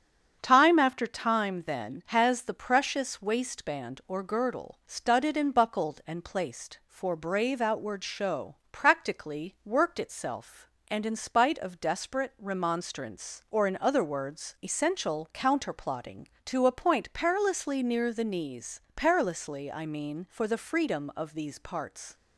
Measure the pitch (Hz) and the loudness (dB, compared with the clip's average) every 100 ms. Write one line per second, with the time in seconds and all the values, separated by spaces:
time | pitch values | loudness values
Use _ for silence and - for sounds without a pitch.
0 | _ _ _ _ - 254 311 339 262 - | _ _ _ _ 6 8 10 8 6 2
1 | 226 - 233 226 202 180 160 135 107 151 | -6 -2 0 0 0 -4 -4 -6 -6 -10
2 | - 233 240 247 - 196 - 254 277 277 | 0 4 4 2 -4 -10 2 2 4 -4
3 | 254 - 202 233 247 - - 143 120 135 | -4 -4 -2 -2 -2 -8 -6 -6 -6 -10
4 | - 190 190 220 254 135 - - _ - | -6 -6 -4 -2 -2 -4 -12 -18 _ -4
5 | - 240 302 302 285 254 226 - 156 143 | 4 4 4 0 4 4 4 2 -2 -4
6 | - 170 - 196 156 117 - - _ - | -10 -10 -6 -4 -4 -8 -16 -18 _ -6
7 | 185 165 160 196 247 262 220 196 208 104 | -4 -4 -2 0 0 0 0 0 -4 -8
8 | - - 202 147 98 - _ - 285 320 | -8 -4 -2 -2 -6 -14 _ 4 4 6
9 | - - 156 147 175 _ 202 247 339 - | 0 -6 -8 -8 -10 _ -2 2 2 0
10 | - - 139 107 - - - _ _ 214 | -6 -6 -6 -6 -10 -20 -20 _ _ -4
11 | 214 220 - 233 262 330 185 175 160 180 | -2 -6 2 4 4 2 -6 -2 -2 -2
12 | - 262 269 _ 196 190 175 170 175 - | -4 -4 -4 _ -6 -2 0 0 -4 -8
13 | 123 92 - - _ 214 202 190 233 277 | -10 -10 -14 -14 _ 2 2 2 2 2
14 | 156 143 135 156 - - - - 311 381 | 0 -2 -6 -8 -16 -12 -8 0 0 0
15 | 185 156 156 - 262 277 - 160 - 127 | -2 -4 -8 -2 2 2 0 -6 -6 -6
16 | - 95 - _ - 262 254 254 349 277 | -8 -16 -18 _ -4 2 2 4 2 2
17 | - - 339 381 403 - - 277 247 233 | -2 -2 0 2 0 0 -2 -2 0 0
18 | 240 226 226 180 147 123 - - _ - | 0 -2 -2 -2 -4 -8 -12 -16 _ 0
19 | 302 359 202 160 - 143 143 156 156 151 | 2 4 2 -2 -8 -8 -8 -8 -6 -6
20 | 147 151 185 - 220 226 - 330 311 160 | -6 -8 -10 -6 -2 -2 -2 -2 0 -2
21 | 143 - 156 151 151 135 - 175 135 - | -4 -8 -8 -6 -8 -8 -8 -6 -8 -12
22 | - - _ | -18 -18 _